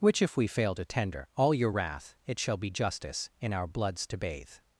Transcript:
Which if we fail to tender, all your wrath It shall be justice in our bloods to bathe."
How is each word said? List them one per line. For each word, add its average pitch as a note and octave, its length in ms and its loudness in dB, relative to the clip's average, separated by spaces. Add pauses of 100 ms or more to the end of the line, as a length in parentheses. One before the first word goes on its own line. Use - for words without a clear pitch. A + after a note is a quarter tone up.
Which G#3 220 6
if F3+ 120 0
we A#2 120 4
fail G#2 260 0
to F2+ 120 -6
tender, G#2+ 500 -4
all C#3+ 180 6
your A#2+ 160 4
wrath F2+ 460 -2 (100)
It B2 140 -6
shall A2 180 0
be G2 140 -4
justice - 600 -4 (100)
in A2 120 -2
our F2+ 140 -2
bloods F#2+ 400 -2
to G#2+ 120 -6
bathe." E2+ 340 -6 (300)